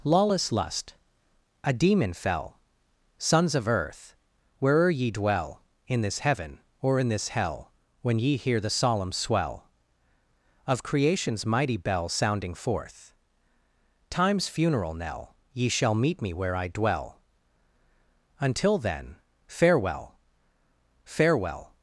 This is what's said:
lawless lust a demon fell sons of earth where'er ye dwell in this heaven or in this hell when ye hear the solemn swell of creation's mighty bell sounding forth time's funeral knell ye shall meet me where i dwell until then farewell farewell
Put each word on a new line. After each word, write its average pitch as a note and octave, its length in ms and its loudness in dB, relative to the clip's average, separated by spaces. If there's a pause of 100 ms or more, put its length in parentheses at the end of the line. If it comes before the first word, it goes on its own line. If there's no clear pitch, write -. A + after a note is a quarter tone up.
lawless F#3 480 2
lust - 440 -4 (680)
a C#3+ 100 0
demon C#3+ 400 2
fell - 460 -4 (600)
sons E3 340 2
of A#2+ 140 0
earth F#2+ 480 -2 (420)
where'er D3+ 320 4
ye B2+ 220 0
dwell G2+ 520 -2 (280)
in B2 140 2
this G2+ 160 -2
heaven F2 420 -2 (200)
or C3+ 200 2
in B2 80 2
this G#2+ 200 -2
hell F2 440 -4 (280)
when A#2 160 2
ye C3 200 0
hear A#2 240 0
the G#2+ 80 -4
solemn G#2 420 0
swell - 560 -2 (960)
of C3 180 0
creation's C#3+ 600 0
mighty A#2+ 300 2
bell F2+ 320 -2
sounding G2 480 -2
forth - 580 -6 (960)
time's F#3+ 380 0
funeral C3 460 0
knell E2 420 -10 (160)
ye B2 160 -2
shall A2+ 280 2
meet C#3 260 0
me G2 120 -4
where F#2 220 -2
i F2+ 140 -4
dwell F2+ 500 -2 (1200)
until E3 380 2
then D#2+ 400 -6 (320)
farewell A2+ 680 2 (840)
farewell F#2+ 680 0 (100)